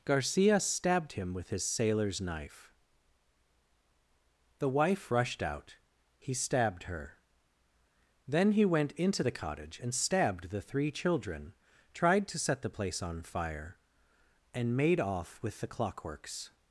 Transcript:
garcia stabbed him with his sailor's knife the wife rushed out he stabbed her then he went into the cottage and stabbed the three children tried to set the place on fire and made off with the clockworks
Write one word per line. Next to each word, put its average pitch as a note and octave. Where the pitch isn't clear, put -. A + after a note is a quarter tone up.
garcia F#3+
stabbed F3
him F2+
with F#2
his F#2+
sailor's G#2+
knife E2
the C#3+
wife D3+
rushed B2
out D2+
he -
stabbed A#2
her D#2
then F3+
he G#3
went D#3
into F3
the B2
cottage D2+
and B2
stabbed G2+
the G2+
three C#3+
children G2+
tried F#3+
to E3
set -
the A2
place F#2+
on E2
fire D#2+
and A#2+
made D#3+
off F#2+
with A2
the A#2
clockworks -